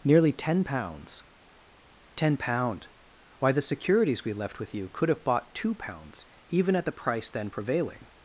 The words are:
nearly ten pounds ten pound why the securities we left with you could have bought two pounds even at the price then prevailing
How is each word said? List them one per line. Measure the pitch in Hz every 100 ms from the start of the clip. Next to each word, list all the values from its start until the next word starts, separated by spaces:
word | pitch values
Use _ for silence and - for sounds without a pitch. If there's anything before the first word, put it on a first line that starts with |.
nearly | 139 160 160
ten | - - 175
pounds | 185 135 95 76 76 - - - - - - - - - -
ten | - 156 143
pound | - 120 123 87 - - - - - -
why | 135
the | 135
securities | - 139 - 208 196 113
we | 113
left | 104 101 -
with | 107
you | 104 92
could | - 165
have | 156
bought | - 123 -
two | - 220
pounds | 220 - 82 78 - - - -
even | 175 185 185
at | 160
the |
price | - - 117 -
then | 117 107
prevailing | - 104 160 135 - - -